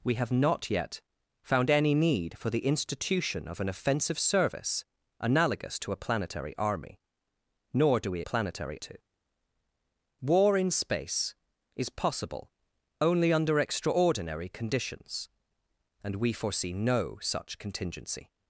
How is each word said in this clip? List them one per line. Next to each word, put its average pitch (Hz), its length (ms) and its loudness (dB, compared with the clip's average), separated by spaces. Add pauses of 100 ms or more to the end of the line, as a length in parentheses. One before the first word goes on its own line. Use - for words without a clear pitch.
We 123 120 2
have 117 160 -2
not 135 380 2
yet 92 320 -2 (420)
found 127 260 2
any 147 260 6
need 143 420 2
for - 120 -4
the 113 160 -2
institution - 840 -2
of 85 120 -8
an 95 100 0
offensive 139 500 0
service - 640 2 (340)
analogous 131 600 2
to - 120 -6
a 95 60 0
planetary 85 600 -4
army, 104 420 -4 (760)
nor 131 260 4
do 98 120 -2
we 87 100 -2
planetary 85 600 -4
to. - 140 -14 (1300)
War 190 360 4
in 185 120 2
space - 680 -4 (400)
is 127 140 -2
possible - 600 -4 (520)
only 170 300 4
under 156 280 2
extraordinary 101 880 0
conditions, - 800 -6 (760)
and 98 140 -4
we 117 160 0
foresee 95 400 -4
no 104 480 0
such - 380 -6
contingency. - 720 -8 (200)